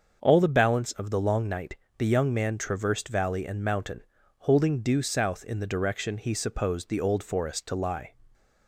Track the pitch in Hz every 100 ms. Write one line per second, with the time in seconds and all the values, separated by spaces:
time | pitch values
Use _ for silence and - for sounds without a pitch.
0 | _ _ - 165 175 127 113 120 120 -
1 | 101 101 101 110 107 90 87 - _ _
2 | 110 120 139 117 110 110 - 98 104 107
3 | - 107 92 92 76 101 104 101 95 -
4 | - _ _ _ - 139 156 139 113 135
5 | 131 - 104 90 - 110 101 95 98 -
6 | - 107 120 107 117 - 98 87 - 104
7 | 95 104 - 95 82 - - 95 90 85
8 | 60 _ - _ _ _